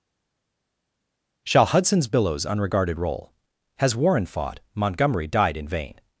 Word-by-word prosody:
Shall - - +6
Hudson's 180 - +3
billows 100 - 0
unregarded 95 -4 -1
roll? 85 0 -6 0.5
Has 135 -4 +2
Warren 130 - +2
fought, - - -7 0.2
Montgomery 105 - 0
died 85 -1 +1
in 75 -1 -10
vain? 80 -5 -7
105 Hz, 115 wpm, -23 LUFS, 85-135 Hz, 0.5 s, Shall